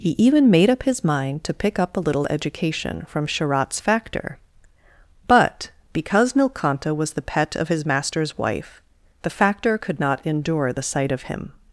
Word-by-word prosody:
He 165 -5 -1
even 265 +3 +7
made 180 -1 +7
up 255 +1 +3
his 260 -1 -1
mind 145 -2 -1
to - - -3
pick 210 +1 -2
up 180 -1 -1
a - - 0
little 145 -5 -1
education 155 +2 -4
from 150 0 -4
Sharat's 140 -4 -1
factor. 220 +2 -2 0.9
But, - - +5 0.2
because 205 - +2
Nilkanta 155 - 0
was 155 0 -3
the 150 - -5
pet 150 0 -2
of 160 - -2
his 160 -2 -1
master's 145 +1 -1
wife, - - -5 0.4
the - - -3
factor 210 +2 +2
could 200 -4 -6
not 140 -2 -1
endure 150 -3 -1
the 135 - -6
sight 140 0 -2
of 130 -1 -3
him. - - -9
155 Hz, 175 wpm, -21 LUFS, 145-205 Hz, 0.9 s, even